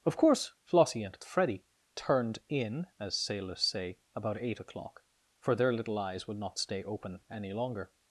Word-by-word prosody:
Of - - +2
course 310 -6 +6
Flossie 160 -10 +6
and 95 - -9
Freddie - - +1 0.3
"turned 115 -4 +2
in," 140 +4 -2
as 100 -3 -2
sailors 95 -3 -2
say, 90 0 +1 0.2
about 105 -1 -2
eight 120 -2 -3
o'clock, - - -12 0.4
for - - +3
their 125 +1 +5
little 115 -2 -2
eyes 95 -2 -4
would 105 -2 -6
not 95 -2 -7
stay 95 - -1
open 100 -3 -8
any 100 -3 -8
longer. 115 -3 -4
105 Hz, 170 wpm, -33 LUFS, 95-120 Hz, 0.4 s, course